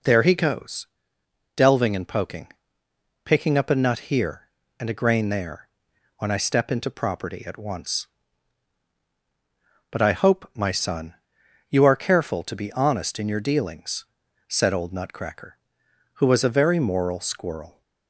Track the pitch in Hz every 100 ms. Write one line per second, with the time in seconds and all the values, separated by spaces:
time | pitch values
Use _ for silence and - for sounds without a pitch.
0 | - 117 135 180 160 123 - - - _
1 | _ _ _ _ _ - 131 135 120 98
2 | 90 110 95 82 - - _ _ _ _
3 | _ _ - 151 160 143 - 135 127 117
4 | - 135 87 - _ _ _ _ 113 107
5 | 120 113 107 101 85 78 _ _ _ _
6 | _ _ 104 101 - 123 - 120 123 -
7 | 107 92 90 90 87 - 104 90 - -
8 | - _ _ _ _ _ _ _ _ _
9 | _ _ _ _ _ _ _ _ _ 113
10 | 104 92 190 185 - - 101 92 - 82
11 | 82 - _ _ _ _ _ 135 139 135
12 | - 180 - 90 - 101 104 127 143 113
13 | 85 - 107 104 113 147 95 80 - -
14 | - _ _ _ _ - 104 92 87 92
15 | 92 - 82 - - _ _ _ _ _
16 | _ - 131 123 127 127 156 175 120 92
17 | 90 90 - - 90 80 76 _ _ _